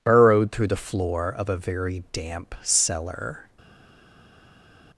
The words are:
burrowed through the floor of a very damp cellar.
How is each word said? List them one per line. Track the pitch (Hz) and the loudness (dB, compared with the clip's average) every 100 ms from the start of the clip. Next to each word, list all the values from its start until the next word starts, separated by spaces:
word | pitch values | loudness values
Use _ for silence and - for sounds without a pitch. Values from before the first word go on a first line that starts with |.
burrowed | - 117 117 107 110 | 6 8 8 6 2
through | - 101 | -2 -2
the | |
floor | 98 - 101 90 85 87 | -2 -4 -4 -2 -2 -4
of | - 101 | -4 -6
a | 92 | -4
very | 95 90 92 92 - | -4 -4 -4 -6 -8
damp | - 82 85 - - | -10 -8 -10 -12 -12
cellar. | - - - 82 87 - 113 156 - _ - - - - - - - - - - - - - | 0 0 0 -2 -6 -10 -10 -12 -18 _ -20 -20 -20 -20 -20 -20 -20 -20 -20 -20 -20 -20 -20